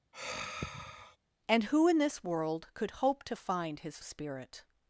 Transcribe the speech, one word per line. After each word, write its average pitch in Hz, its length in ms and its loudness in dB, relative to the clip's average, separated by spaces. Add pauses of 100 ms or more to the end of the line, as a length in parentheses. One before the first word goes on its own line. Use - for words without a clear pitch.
(1500)
And 226 160 6
who 311 240 6
in 330 100 6
this 285 240 2
world 160 500 -2
could - 300 -4
hope 269 220 2
to 233 100 -6
find 170 460 -2
his - 220 -10
spirit? - 640 -10 (260)